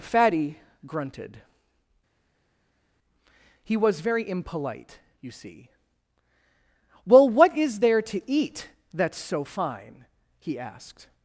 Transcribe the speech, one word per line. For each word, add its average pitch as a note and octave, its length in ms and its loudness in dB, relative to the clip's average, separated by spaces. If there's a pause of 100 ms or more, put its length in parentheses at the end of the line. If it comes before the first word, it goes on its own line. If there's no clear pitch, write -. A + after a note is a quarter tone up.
Fatty E3+ 580 0 (260)
grunted. B2+ 560 -10 (2250)
He A3 140 -4
was G3+ 240 0
very A3+ 280 -4
impolite, D3+ 720 -8 (220)
you B2+ 100 -14
see. G2+ 380 -20 (1400)
"Well C4 240 10
what D4 280 4
is C#4 260 -2
there A3+ 240 2
to G3+ 240 -6
eat C#4 420 -4 (240)
that's D#3+ 260 -4
so D3+ 240 -6
fine?" B2 640 -8 (320)
he C3+ 220 -8
asked. - 480 -16 (180)